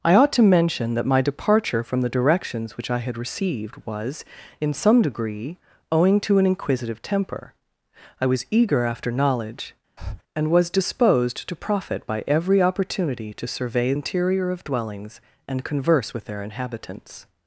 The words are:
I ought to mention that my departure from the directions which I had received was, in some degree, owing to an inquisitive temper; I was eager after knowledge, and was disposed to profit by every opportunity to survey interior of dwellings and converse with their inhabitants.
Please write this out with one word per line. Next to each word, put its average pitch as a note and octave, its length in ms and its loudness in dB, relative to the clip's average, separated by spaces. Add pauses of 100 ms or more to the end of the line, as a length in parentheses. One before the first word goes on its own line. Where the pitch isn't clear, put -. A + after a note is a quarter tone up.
I E3+ 120 6
ought C#4+ 180 6
to A#3+ 100 6
mention E3+ 520 4
that A#2 100 0
my C3 160 4
departure C#3 640 0
from B2+ 180 -2
the B2 80 0
directions B2 680 0
which - 140 -8
I B2 80 -2
had A#2 220 -6
received A#2+ 680 -6
was, A2 400 -6 (340)
in D3+ 140 -2
some A3+ 300 4
degree, A2+ 560 -4 (320)
owing F#3 300 4
to G3+ 180 2
an F#3+ 80 4
inquisitive B2+ 560 -2
temper; - 500 -4 (640)
I C3+ 60 0
was B2+ 240 0
eager G3+ 340 2
after A#2+ 280 -4
knowledge, B2 640 -2 (600)
and D#3 160 0
was F3 200 4
disposed D#3 760 2
to E3+ 60 -6
profit - 520 -4
by A2 200 -4
every F3+ 360 2
opportunity D#3+ 720 -2
to - 120 -8
survey B2 460 0
interior F3+ 560 -2
of F3+ 160 -6
dwellings G#2+ 560 -6 (260)
and C3 160 -4
converse C#3+ 520 0
with A2+ 100 -6
their G#2 180 -8
inhabitants. A2 840 -10 (200)